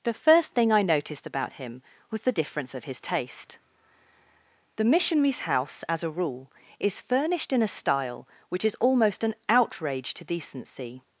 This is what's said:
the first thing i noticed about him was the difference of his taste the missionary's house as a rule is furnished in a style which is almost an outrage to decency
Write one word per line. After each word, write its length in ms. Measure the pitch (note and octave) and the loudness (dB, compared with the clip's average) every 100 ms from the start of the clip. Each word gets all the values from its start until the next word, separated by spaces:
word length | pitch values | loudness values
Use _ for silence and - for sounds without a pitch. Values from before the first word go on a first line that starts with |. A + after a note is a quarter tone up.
the 120 | A#3+ | -4
first 400 | A3+ - E4 D#4 | 0 6 6 4
thing 160 | - A#3 | 0 4
i 100 | G#3+ | 4
noticed 460 | F#3+ D3+ - D3 D3 | 4 0 0 -10 -6
about 260 | C3+ B2+ | -4 -4
him 300 | - B2+ B2 _ - _ | -6 -12 -12 _ -20 _
was 120 | A3 | -2
the 100 | - | 0
difference 420 | G3 C#3+ - C3 | 0 -2 -4 -6
of 120 | C3 | -8
his 140 | - B2+ | -8 -10
taste 600 | - E3 A#2+ - - - _ _ _ _ _ _ _ _ _ _ _ - | -2 -4 -4 -12 -16 -18 _ _ _ _ _ _ _ _ _ _ _ 0
the 60 | |
missionary's 580 | A3 E4 - D#4 C#4 - | 4 4 4 2 2 0
house 420 | - C3+ C#3 - - | 0 0 0 -6 -4
as 140 | E3 | -4
a 80 | E3 | -4
rule 420 | D#3 E3+ B2+ C3+ _ - - | -2 -2 -4 -14 _ -20 -4
is 220 | G3+ - | -2 -2
furnished 520 | - B3+ D#4 F4 - | 0 0 2 -2 0
in 80 | B3+ | 0
a 160 | G#3+ - | 0 0
style 500 | - C#3 C3 B2 - - _ | 0 0 0 -6 -14 -20 _
which 160 | F#3 | 0
is 80 | G#3+ | 0
almost 480 | - B3+ C4 G#3+ - | 2 2 4 4 2
an 120 | A3 - - | -4 -2 2
outrage 680 | A#3+ - - D#3 C3+ B2+ | 4 4 -2 -4 -4 -6
to 100 | - | -12
decency 760 | D3 E3+ - C3 - - A#2+ B2+ _ _ | -6 -6 -4 -10 -10 -10 -10 -10 _ _